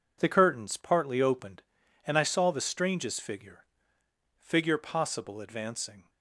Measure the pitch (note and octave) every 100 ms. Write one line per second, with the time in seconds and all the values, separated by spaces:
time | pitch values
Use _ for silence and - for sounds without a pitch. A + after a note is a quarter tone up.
0 | _ _ E3 - F#3 B2+ G2+ - - E3+
1 | C#3 B2+ C3+ B2+ G2 F#2 _ _ _ _
2 | - D3+ D3 - F3+ C#3+ - - F#3 F3+
3 | B2+ - - G2+ G2 F#2 _ _ _ _
4 | _ _ _ _ - E3 D#3+ D3+ - D#3+
5 | D3+ - - G#2 G2+ A2+ A2 A2+ - G2+
6 | _ _